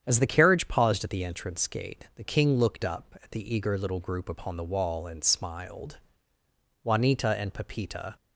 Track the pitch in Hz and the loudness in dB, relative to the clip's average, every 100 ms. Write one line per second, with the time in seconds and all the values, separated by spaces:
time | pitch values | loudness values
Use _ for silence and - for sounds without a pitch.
0 | - 120 131 - 170 180 - - 117 101 | 2 2 4 8 8 6 2 2 4 2
1 | 98 98 90 90 92 95 - - 92 - | -2 -4 -4 -6 -8 -6 -4 -4 -8 -12
2 | - - 113 151 147 131 117 - 90 82 | -18 -14 0 4 4 6 4 2 -4 -4
3 | - - - 113 104 113 104 101 95 92 | -10 -20 -10 -10 -2 -2 0 -2 -2 -4
4 | 87 90 - 87 98 85 85 95 90 82 | -4 -6 -6 -8 -8 -8 -4 -2 -2 -4
5 | 87 80 - - 87 85 90 101 143 - | -8 -4 0 0 -4 -8 -10 -12 -14 -14
6 | _ _ _ _ _ _ _ _ 113 110 | _ _ _ _ _ _ _ _ 0 2
7 | 131 135 110 104 101 - - - 98 - | 4 2 0 0 -4 -6 -8 -8 -8 -8
8 | 92 - _ | -10 -14 _